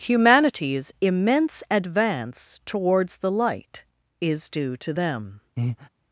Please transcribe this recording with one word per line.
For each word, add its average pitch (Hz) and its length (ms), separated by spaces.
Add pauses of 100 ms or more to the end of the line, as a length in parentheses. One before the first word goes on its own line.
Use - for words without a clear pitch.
Humanity's 233 880
immense 202 680
advance 180 960
towards 185 520
the 190 120
light 202 540 (360)
is 156 300
due 135 280
to 160 160
them. 120 500 (680)